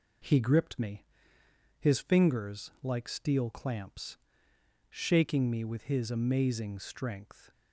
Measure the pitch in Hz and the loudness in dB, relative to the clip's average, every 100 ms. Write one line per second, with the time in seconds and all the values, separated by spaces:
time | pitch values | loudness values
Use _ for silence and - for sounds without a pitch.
0 | _ _ - 139 117 156 - - 107 101 | _ _ 2 2 4 2 2 -8 -6 -8
1 | _ _ _ _ _ _ _ _ 151 135 | _ _ _ _ _ _ _ _ 2 2
2 | - 185 175 123 101 101 - _ 131 123 | 4 6 6 4 -4 -10 -14 _ -4 -4
3 | - - - 135 120 - 135 113 98 - | -6 -6 0 0 0 -6 -6 -6 -8 -12
4 | - - _ _ _ _ _ _ _ - | -16 -16 _ _ _ _ _ _ _ -10
5 | - 170 160 143 123 117 110 113 - 135 | 2 2 2 0 0 -2 -4 -6 -2 -2
6 | 113 117 123 131 131 113 104 101 - - | -2 -2 0 2 0 -2 -6 -8 -12 -8
7 | 127 98 104 - - _ _ | -6 -8 -14 -20 -20 _ _